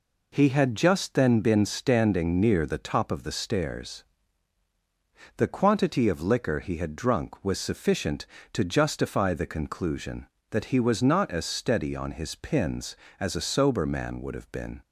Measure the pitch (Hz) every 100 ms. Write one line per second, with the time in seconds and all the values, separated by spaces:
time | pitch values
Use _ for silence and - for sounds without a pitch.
0 | _ _ _ - 139 139 131 104 170 190
1 | - - 127 117 117 107 101 - - 117
2 | 107 90 82 90 113 92 71 76 - 123
3 | 107 80 71 - - 104 76 60 60 -
4 | _ _ _ _ _ _ _ _ _ _
5 | _ _ - - 120 - 196 208 190 -
6 | 110 76 87 123 - 76 - 82 85 76
7 | 123 104 64 - 98 92 - 90 - 196
8 | - 73 - - - - 90 147 151 -
9 | - 120 98 80 80 80 76 - 87 69
10 | - 62 64 _ _ 113 - 131 117 104
11 | 127 175 202 85 - - - 107 73 69
12 | 69 69 78 - - 151 78 62 - -
13 | - _ 95 85 - - 139 113 73 71
14 | 62 62 65 64 58 64 58 65 _